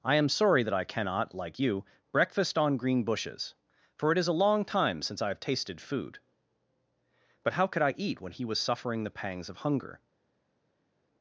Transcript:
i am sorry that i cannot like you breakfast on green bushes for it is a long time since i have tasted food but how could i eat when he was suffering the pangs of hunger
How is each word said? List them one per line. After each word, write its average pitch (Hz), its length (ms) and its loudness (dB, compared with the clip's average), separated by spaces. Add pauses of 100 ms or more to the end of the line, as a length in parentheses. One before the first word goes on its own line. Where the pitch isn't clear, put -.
i 131 120 4
am 151 140 4
sorry 165 340 4
that 104 100 0
i 95 100 2
cannot 98 520 -2
like 87 240 -8
you 107 260 0 (260)
breakfast 175 460 2
on 147 180 2
green 127 280 0
bushes 101 500 -4 (440)
for 151 140 2
it 165 60 4
is 175 100 0
a 175 60 0
long 202 320 2
time 131 380 0
since - 180 -6
i 113 60 0
have 98 120 -4
tasted 101 400 -4
food 101 380 -6 (1300)
but 113 100 0
how 185 140 2
could 160 160 0
i 139 140 4
eat 185 220 -4
when 92 120 -10
he 123 140 -6
was 110 140 -2
suffering 117 440 -2
the 104 140 -6
pangs 90 300 -6
of 92 100 -14
hunger - 440 -4 (1200)